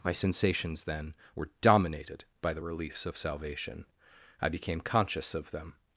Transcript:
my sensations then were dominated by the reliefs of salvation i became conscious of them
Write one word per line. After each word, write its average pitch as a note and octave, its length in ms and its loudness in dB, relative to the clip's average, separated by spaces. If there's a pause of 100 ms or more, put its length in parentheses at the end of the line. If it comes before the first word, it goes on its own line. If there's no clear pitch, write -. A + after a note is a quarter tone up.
my F2 100 2
sensations F2+ 720 2
then D#2 280 -6 (220)
were - 160 -6 (100)
dominated E2 640 4 (160)
by D#2+ 120 0
the D#2 80 -6
reliefs E2 460 -6
of F2 120 -4
salvation D2+ 680 -6 (560)
i - 80 2
became E2 320 -2
conscious - 520 0
of D#2 180 -6
them D#2 220 -10 (220)